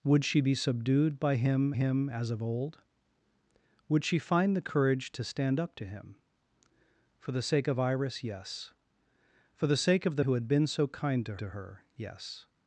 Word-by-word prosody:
Would 145 0 +5
she 150 - +4
be 135 0 +2
subdued 135 +3 +1
by 145 -2 +2
him 135 +3 +2
him 135 +1 0
as 120 -2 -5
of 115 -1 -4
old? 125 +7 -4 1.1
Would 155 -1 +2
she 170 - +2
find 180 +4 +2
the 185 - 0
courage 135 -4 +1
to 125 - -6
stand 135 +3 -1
up 170 +1 -4
to 110 - -9
him? 100 +1 -14 1.0
For 135 - -8
the 130 -1 -2
sake 150 +1 +1
of 135 -3 0
Iris 130 0 -1
yes. 100 -5 -8 0.8
For 155 - -1
the 145 -1 +3
sake 180 +6 +3
of 155 -6 -1
the 145 - +3
who 135 -2 +3
had 120 -2 -2
been 145 +3 +4
so 145 +1 0
kind 130 -4 -2
to 105 -3 -8
to 105 -3 -8
her 100 -1 -14
yes. - - -11
135 Hz, 190 wpm, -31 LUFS, 120-145 Hz, 1.1 s, Would